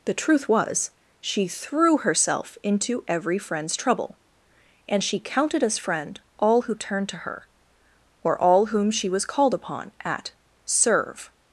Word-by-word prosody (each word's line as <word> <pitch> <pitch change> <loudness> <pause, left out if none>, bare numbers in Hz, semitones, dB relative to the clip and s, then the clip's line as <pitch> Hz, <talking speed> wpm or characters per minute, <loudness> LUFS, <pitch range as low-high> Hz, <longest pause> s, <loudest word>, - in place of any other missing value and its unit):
The - - -1
truth 295 -3 +1
was, 220 0 +1 0.3
she 200 -4 -1
threw 305 - +2
herself 375 - +1
into 205 +4 -1
every 170 +2 -1
friend's 165 -5 -4
trouble, - - -1 0.7
and 200 -1 0
she 200 0 -1
counted 300 - -1
as 225 -2 +2
friend 160 -6 -5 0.2
all 225 +3 +4
who 220 -2 -4
turned 195 -2 -4
to 190 - -7
her, - - -10 0.8
or - - 0
all 185 +4 +6
whom 215 -1 +1
she 220 -3 -1
was 190 +2 0
called 280 -3 +2
upon - - -7
at - - -5 0.3
serve. - - +2
210 Hz, 150 wpm, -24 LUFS, 190-245 Hz, 0.8 s, all